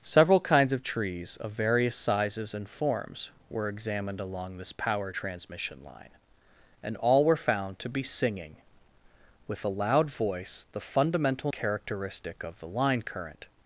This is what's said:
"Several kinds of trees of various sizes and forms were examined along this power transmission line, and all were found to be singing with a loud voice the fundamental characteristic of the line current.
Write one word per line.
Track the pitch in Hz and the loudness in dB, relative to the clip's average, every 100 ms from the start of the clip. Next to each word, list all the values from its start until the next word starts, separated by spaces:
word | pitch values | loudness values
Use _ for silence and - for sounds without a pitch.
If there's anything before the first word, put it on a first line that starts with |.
"Several | - 156 160 190 | 6 6 8 6
kinds | - 147 135 | 8 6 6
of | 131 | 2
trees | - - 98 87 85 - | -2 -2 -2 -2 -6 -6
of | 107 | -6
various | 107 110 120 120 | 0 2 4 2
sizes | - - 104 104 113 107 | 0 0 2 2 -2 -4
and | 104 101 | -4 -8
forms | - 151 110 - - - - _ | -2 0 0 -4 -10 -12 -14 _
were | 110 104 | -4 -4
examined | 104 110 104 98 98 | -4 -4 -2 -4 -4
along | 95 92 92 92 | -6 -6 -6 -8
this | 90 | -10
power | - 120 104 98 | -4 -2 -2 -2
transmission | 87 98 90 - 90 - 67 | -6 -6 -8 -10 -8 -8 -8
line, | 67 60 - - _ _ _ _ _ _ | -16 -18 -20 -20 _ _ _ _ _ _
and | 113 110 | -8 0
all | 117 135 | 6 6
were | 151 156 | 6 4
found | - 104 98 95 | 2 0 -2 -8
to | 120 | -6
be | 135 | -4
singing | 127 - 123 98 78 78 - - - _ - _ - _ - | -2 0 0 0 -10 -16 -20 -20 -20 _ -20 _ -20 _ -8
with | 104 | -4
a | 104 | -2
loud | 98 101 139 156 | -2 2 2 2
voice | - 107 90 92 - - | 0 -2 -2 -6 -8 -8
the | 127 | -10
fundamental | - 139 151 165 143 131 147 | -2 0 2 2 0 0 -4
characteristic | - 110 104 - 101 98 - 85 - | -2 -2 -2 -4 -6 -4 -6 -8 -8
of | 82 - | -12 -10
the | 80 | -8
line | 104 139 127 | 0 0 0
current. | - - 80 78 - _ | -4 -8 -10 -12 -20 _